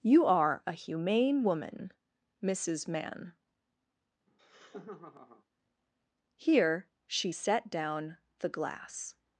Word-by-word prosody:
You 300 +8 +8
are 155 -4 +4
a - - -3
humane 215 - +1
woman, 195 +3 -2 0.5
Missus 185 -5 -2
Mann." 170 +3 -7 3.0
(Here 180 - +3 0.2
she 185 -4 -1
set 210 +6 0
down 155 -2 -5 0.2
the - - -3
glass.) - - -7
185 Hz, 85 wpm, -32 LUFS, 160-220 Hz, 3.0 s, You